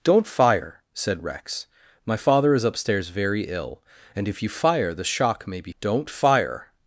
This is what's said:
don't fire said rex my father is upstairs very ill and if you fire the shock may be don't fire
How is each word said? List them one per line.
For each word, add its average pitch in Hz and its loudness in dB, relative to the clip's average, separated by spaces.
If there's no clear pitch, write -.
don't 214 6
fire 110 2
said 90 -4
rex - -10
my 110 -2
father 139 4
is 123 2
upstairs 101 -2
very 101 -4
ill 76 -8
and 104 -4
if 101 -6
you 107 -2
fire 135 0
the 90 -8
shock - -2
may 92 -8
be 87 -14
don't 110 -2
fire 120 0